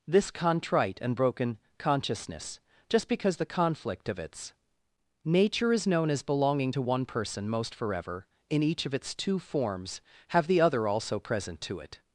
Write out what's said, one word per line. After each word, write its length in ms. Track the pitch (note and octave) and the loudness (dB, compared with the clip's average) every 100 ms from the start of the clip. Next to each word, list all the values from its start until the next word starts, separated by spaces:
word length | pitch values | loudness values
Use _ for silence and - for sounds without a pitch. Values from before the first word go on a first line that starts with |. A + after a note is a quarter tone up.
| - | 4
This 240 | F#3 - | 2 2
Contrite 680 | - E3+ E3 - E3 G#2 G2 | -2 0 0 2 2 2 -2
and 160 | B2 | -4
Broken 440 | A#2+ C3 - A#2+ A2 _ _ | 2 2 2 -4 -4 _ _
Consciousness, 800 | D#3 C#3 - A#2 - D#2 - - _ _ _ | 0 0 0 -6 -6 -10 -12 -16 _ _ _
just 220 | A3+ - | 0 0
because 260 | A#3+ G3+ E3+ | 0 0 -2
the 100 | D#3+ | -4
conflict 600 | - E3 D#3 A#2 F#2 - | 0 0 0 -6 -6 -6
of 100 | F#2 | -6
its 360 | D#2+ - - _ _ _ _ _ _ _ D#3 | -8 -12 -18 _ _ _ _ _ _ _ 0
Nature 480 | F3+ G#3 - A#3 | 4 4 2 2
is 120 | A#3 G3 | 2 2
known 240 | E3+ D#3+ | 2 2
as 140 | C#3 | 0
belonging 480 | - C#3 C#3 C#3+ C3 | 0 2 2 2 0
to 100 | C3+ | 0
one 240 | B2 B2+ C3 | 0 0 0
person, 420 | A#2 G#2 - G#2 | -4 -4 -6 -2
most 240 | A2+ A#2 | -2 -4
forever, 540 | - A2+ F#2 F2 F2+ - _ _ | -6 -4 -4 -6 -10 -12 _ _
in 100 | D3+ | 0
each 240 | D3+ E3 | 0 -2
of 80 | C#3+ | -4
its 220 | C3 - | -6 -6
two 240 | - - F#3+ | -6 -4 -4
forms, 600 | - D3+ A#2 F#2 F#2 - _ - _ | -2 -2 -2 -4 -8 -12 _ -20 _
have 160 | F3 | 0
the 160 | D#3+ F3+ | 4 4
other 260 | E3 C3 G#2+ | 6 4 2
also 320 | G#2+ - G#2+ | 0 -2 -6
present 420 | - A2 F#2 F2 | -2 -4 -4 -10
to 180 | - F2+ | -8 -8
it. 220 | - - _ | -10 -18 _